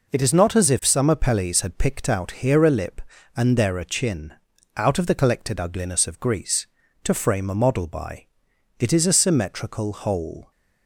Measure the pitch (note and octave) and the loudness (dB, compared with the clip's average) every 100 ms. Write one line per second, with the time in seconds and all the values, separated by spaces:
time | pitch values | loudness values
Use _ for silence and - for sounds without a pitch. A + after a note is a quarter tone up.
0 | _ C3+ C3 E3+ G#3+ A3+ D#3 B2+ - C#3 | _ -2 2 4 6 4 4 2 2 2
1 | C#3+ D3+ - A2 F2+ F2 F#2 - C#3 - | 2 2 2 2 0 -2 -4 0 0 0
2 | - G#2 F2 - B2 D3 D#3+ B2+ F2 - | -2 -2 -4 -4 2 4 4 2 -2 -10
3 | - - _ - A#2+ A#2+ G2+ F2+ E2+ - | -16 -20 _ 0 2 4 2 -2 -6 -4
4 | A#2+ F2 D2+ - _ _ _ - A2 C#3+ | -4 -4 -10 -18 _ _ _ 0 0 2
5 | F3 F3 B2+ A2+ - F#2+ F2 F#2 F2+ F#2 | 0 2 2 0 -4 -6 -6 -6 -4 -2
6 | - E2 B2+ G#2 - - - _ _ _ | -4 -2 -2 -2 -4 -6 -6 _ _ _
7 | - F#3 - G2 G2 G2 B2+ A2+ E2+ D#2+ | -4 0 0 -2 -2 0 0 0 -6 -8
8 | D2+ D#2+ _ _ _ _ _ _ A#2+ E3 | -10 -14 _ _ _ _ _ _ 0 2
9 | E3+ - F#3+ D3+ F#2+ - G#2+ - G#2 G#2 | 2 2 2 0 -2 -6 -10 -6 -8 -6
10 | G#2+ F#2 D#2+ E2 - _ _ _ | -4 -4 -6 -12 -18 _ _ _